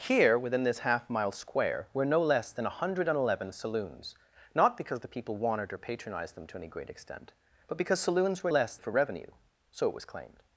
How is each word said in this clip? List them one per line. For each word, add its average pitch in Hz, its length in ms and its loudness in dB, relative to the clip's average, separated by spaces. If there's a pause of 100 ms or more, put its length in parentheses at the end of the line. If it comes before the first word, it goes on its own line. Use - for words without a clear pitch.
Here 143 320 6
within 127 240 0
this 120 160 0
half 120 320 0
mile 107 200 0
square 85 600 -2
were 135 120 0
no 156 180 4
less 143 280 2
than 117 140 -4
one 104 80 -2
hundred 180 340 -2
eleven 113 440 0
saloons, 104 640 -6 (400)
not 233 200 4
because - 240 -6
the - 80 -12
people 117 300 -8
wanted 107 340 -2
or 95 60 -8
patronized 92 560 -8
them 82 140 -14
to - 100 -14
any 85 100 -10
great 78 220 -10
extent, - 440 -16 (340)
but 156 100 -6
because 180 220 2
saloons 185 440 2
were 180 80 0
less 139 300 2
for - 140 -8
revenue, 117 400 0 (400)
so - 180 0
it 90 60 2
was - 120 -10
claimed. - 380 -14 (140)